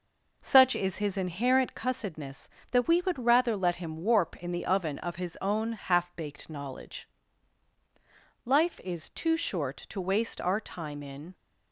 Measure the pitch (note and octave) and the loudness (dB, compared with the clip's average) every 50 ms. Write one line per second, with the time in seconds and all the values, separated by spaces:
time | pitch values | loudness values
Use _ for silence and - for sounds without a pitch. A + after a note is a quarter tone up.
0 | _ _ _ _ _ _ _ _ - - - C4 C4 C4 - E3+ F3+ F#3+ F#3 - | _ _ _ _ _ _ _ _ -8 6 8 8 8 8 4 -2 -2 -2 -2 0
1 | G#3 G#3 F#3 G3 F#3 F3+ E3 - A3+ B3+ B3+ C4 C4 - _ - - B3 B3+ - | -2 -2 0 -2 -4 -4 -2 0 2 2 4 2 2 0 _ -4 -2 -2 -2 -2
2 | - F#3 D3+ - D3 C3+ C#3 - - - _ - - _ - B3 A#3+ - E4+ F4 | -6 -6 -6 -6 -8 -8 -8 -12 -16 -20 _ -20 -12 _ 0 2 4 4 2 4
3 | - F#4+ E4 C4+ A#3 A#3+ A#3+ B3 B3+ B3 A3 G3 F#3 F3 E3+ - F3 D#3+ D#3+ D#3+ | 4 0 -2 0 4 4 4 4 4 2 0 2 2 2 2 2 -4 -6 -4 -2
4 | E3+ G#3+ A#3+ G#3 E3+ - - - - F3 F3 E3+ - - F#3 G3 F#3 D#3 C#3+ - | 2 4 4 4 4 2 -4 -8 -4 -4 -2 -2 0 2 2 2 2 -2 -4 -4
5 | - F3 - - F3+ E3+ - - - G3 G#3 A3 A3 A3+ A#3 G#3 - - F#3 F3 | -6 -6 -4 -4 -6 -6 -6 -4 -2 0 0 0 0 -2 -6 -6 0 2 2 2
6 | - - _ - D#3 D3 - - - - D#3 C#3+ C#3+ C#3 - - B1 - - - | 2 -2 _ -6 -6 -6 -6 -10 -10 -8 -6 -6 -6 -6 -6 -8 -10 -10 -12 -14
7 | - _ _ _ _ _ _ _ _ _ _ _ _ _ _ _ _ _ _ _ | -14 _ _ _ _ _ _ _ _ _ _ _ _ _ _ _ _ _ _ _
8 | _ _ _ - _ _ _ _ _ A#3 C4 D4 E4 F4 - - - F#3 F3 E3 | _ _ _ -20 _ _ _ _ _ 2 4 4 4 2 -2 -6 -4 -4 -4 -4
9 | - - _ - - E4 D#4+ D#4+ - - - F3 D3 C3 - - - _ - G3+ | -6 -10 _ -2 0 0 0 2 0 -2 -2 0 -2 -2 -4 -8 -14 _ -6 -4
10 | F3+ F3+ F#3+ G#3+ A#3 - - - - F3 G3 G#3+ - - - F#3 D#3+ D3+ D3 D3 | 0 2 2 2 0 -2 -4 -4 0 0 0 0 -2 -6 -8 -6 -6 -6 -6 -6
11 | C#3+ C#3 C#3 C#3 D3+ F3 F#3 _ _ _ _ _ _ _ | -6 -8 -8 -8 -10 -12 -14 _ _ _ _ _ _ _